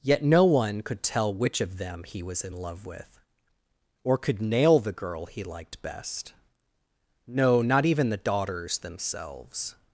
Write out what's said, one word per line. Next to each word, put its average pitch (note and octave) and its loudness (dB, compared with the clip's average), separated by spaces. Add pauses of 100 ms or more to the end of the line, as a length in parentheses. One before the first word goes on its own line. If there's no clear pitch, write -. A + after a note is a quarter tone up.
Yet C#3+ 2
no D#3+ 8
one A2 4
could G#2+ -8
tell G#2+ 0
which G#2+ -2
of F#2 -4
them F2+ -8
he F#2 -10
was F2+ -6
in F2+ -10
love F2 -10
with, - -14 (840)
or B2+ 4
could G#2+ -2
nail C3 6
the G2+ -2
girl F2 -6
he G2+ -10
liked E2+ -12
best; - -10 (920)
no, B2 4
not C3+ 2
even D3 2
the G#2+ -2
daughters F#2+ -4
themselves. D#2+ -10 (180)